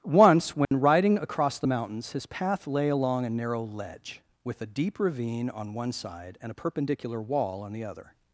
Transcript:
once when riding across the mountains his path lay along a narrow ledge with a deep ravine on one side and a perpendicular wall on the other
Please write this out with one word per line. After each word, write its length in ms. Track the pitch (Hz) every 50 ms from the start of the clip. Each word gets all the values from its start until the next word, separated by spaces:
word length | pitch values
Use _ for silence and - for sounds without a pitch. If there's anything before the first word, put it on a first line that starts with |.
| -
once 540 | 175 143 185 220 196 160 165 - - -
when 240 | 147 143 - 135 135
riding 380 | 131 143 151 175 190 208 208 202
across 400 | 156 - - - 147 143 - -
the 80 | -
mountains 480 | 135 131 120 113 98 107 110 120 - -
his 120 | 139 -
path 380 | - - - 185 190 202 180 -
lay 220 | 143 135 143 143
along 380 | 147 143 139 135 127 127 127 127
a 40 | 117
narrow 320 | 113 117 117 117 120 117
ledge 600 | 113 110 104 104 101 87 - - _ - - - _ _ _ _ _
with 160 | 123 117 -
a 40 | 113
deep 320 | 107 101 139 151 208 -
ravine 520 | - 208 185 151 123 117 117 117 117 120 127
on 240 | - 110 107 104 104
one 180 | 117 117 123
side 460 | 120 - - 101 85 85 87 90 92 -
and 80 | - 113
a 40 | 110
perpendicular 680 | - - 165 _ 160 143 135 147 - - 120 117 113
wall 400 | 110 110 143 143 117 95 92 98
on 120 | 104 101 104
the 100 | 113 113
other 300 | 104 85 80 - - _ _ _ _